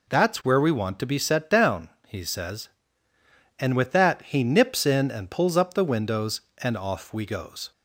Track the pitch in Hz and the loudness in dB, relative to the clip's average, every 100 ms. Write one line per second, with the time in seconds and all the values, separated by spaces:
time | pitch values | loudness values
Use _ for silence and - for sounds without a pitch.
0 | _ 135 226 - 127 131 156 139 95 98 | _ 2 2 0 2 2 2 0 -2 -4
1 | 127 139 - 156 156 214 196 90 80 _ | -6 -4 0 -2 2 2 2 0 -10 _
2 | _ 101 87 - 85 104 - _ _ _ | _ -12 -8 -8 -8 -10 -14 _ _ _
3 | _ _ _ _ _ - 131 127 127 185 | _ _ _ _ _ -4 0 0 2 4
4 | 185 139 - 143 120 165 254 - 147 135 | 4 2 -4 0 4 4 2 2 0 2
5 | 135 113 92 - 180 170 180 - 180 113 | 0 -4 -8 -2 2 2 0 0 0 0
6 | 107 110 107 - _ _ 127 107 98 92 | 0 -2 -2 -6 _ _ -4 -4 -4 -6
7 | - 110 104 98 - - - _ | -8 -8 -6 -6 -8 -14 -16 _